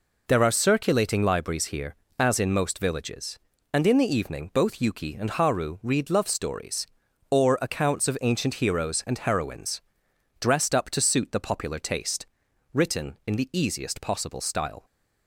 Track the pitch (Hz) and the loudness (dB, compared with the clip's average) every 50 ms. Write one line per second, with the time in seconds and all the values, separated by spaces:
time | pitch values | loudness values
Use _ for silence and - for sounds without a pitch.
0 | _ _ _ _ _ - 131 117 117 117 - - - 190 214 220 - - 151 120 | _ _ _ _ _ 2 4 6 6 4 4 4 4 4 4 4 4 2 4 4
1 | 107 - - 101 104 101 92 87 80 - 82 80 - - - 73 71 73 - _ | 2 2 2 2 4 4 2 2 0 -2 -4 -4 -4 -4 -4 -6 -6 -8 -10 _
2 | _ _ _ - 131 127 113 - 101 95 95 98 92 - - - 98 90 80 73 | _ _ _ 0 2 2 2 2 2 2 2 2 0 0 -4 -2 -2 0 0 -2
3 | - - - - - - - _ _ _ _ _ _ _ - 143 156 202 240 269 | -6 -8 -12 -10 -12 -12 -12 _ _ _ _ _ _ _ 0 2 4 6 6 4
4 | 269 214 143 113 95 - 76 71 78 92 _ 127 170 220 - - 123 110 - - | 4 4 2 0 0 -2 -6 -8 -8 -2 _ 2 2 2 0 0 0 0 0 -2
5 | 82 76 76 85 104 110 - - 165 156 117 90 80 76 82 95 - 120 135 147 | -8 -8 -6 -4 -6 -4 0 0 2 2 2 0 -2 -4 -6 -6 -4 -2 0 0
6 | 143 143 170 202 202 - - - - 76 62 50 - - - - - _ _ _ | 0 0 0 0 0 -2 -4 -4 -4 -4 -6 -6 -8 -8 -8 -8 -8 _ _ _
7 | _ _ _ _ _ _ 139 139 135 127 135 - - - - - 156 143 143 - | _ _ _ _ _ _ 4 4 6 4 4 2 0 -6 -2 0 0 0 2 2
8 | - - 131 135 127 120 120 - - 135 - - 131 104 90 85 80 80 - - | 0 -2 -2 0 2 0 2 2 0 -2 0 2 0 2 2 2 0 0 -2 -4
9 | - - 127 - - 120 107 92 78 65 62 62 50 - - - _ _ _ _ | -2 -2 -4 -2 0 0 0 0 0 -4 -8 -10 -8 -8 -8 -8 _ _ _ _
10 | _ _ _ _ _ _ _ _ - 120 135 151 - - - 127 - - - 139 | _ _ _ _ _ _ _ _ 0 2 2 2 2 2 0 0 0 0 -2 0
11 | - - - 135 107 - - 110 - - 101 - - 76 76 78 - - 98 69 | 0 2 2 2 0 0 -4 -6 -2 -2 -4 -4 -2 -6 -6 -6 -4 -4 -4 -4
12 | - - - - - _ _ _ _ _ _ _ _ _ - 131 170 170 - 85 | -2 -4 -6 -6 -8 _ _ _ _ _ _ _ _ _ 0 0 0 0 0 -6
13 | 76 69 69 _ _ - 107 113 131 - - 180 156 101 - - 65 67 - - | -6 -8 -10 _ _ -2 -2 -2 -2 -2 0 0 0 0 -2 -4 -6 -8 -8 -6
14 | - - 101 - - 71 - 65 - - - - 73 73 53 - _ _ _ _ | -4 -4 -4 -4 -4 -8 -8 -6 -8 -4 -2 -2 -2 -2 -6 -12 _ _ _ _
15 | _ _ _ _ _ | _ _ _ _ _